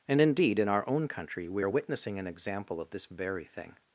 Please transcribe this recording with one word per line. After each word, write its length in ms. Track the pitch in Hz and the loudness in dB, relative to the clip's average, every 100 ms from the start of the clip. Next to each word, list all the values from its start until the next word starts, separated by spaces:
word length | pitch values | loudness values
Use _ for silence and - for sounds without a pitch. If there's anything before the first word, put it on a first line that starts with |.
| - | 2
And, 120 | 143 | 6
indeed, 400 | 156 143 151 101 | 6 6 4 4
in 80 | 104 | 4
our 200 | 101 113 | 2 2
own 180 | 143 151 | -2 -2
country 400 | - 80 - 85 | -6 -8 -8 -4
we 160 | 98 | -2
are 80 | 98 | 0
witnessing 520 | 127 - 135 - 98 | 0 -2 -4 -4 -6
an 100 | 92 | -6
example 520 | 85 - 98 101 82 | -6 -6 -6 -6 -8
of 100 | 80 | -6
this 160 | 98 - | -10 -12
very 400 | 90 92 95 76 | -6 -6 -6 -8
thing. 300 | - 82 - _ | -14 -14 -18 _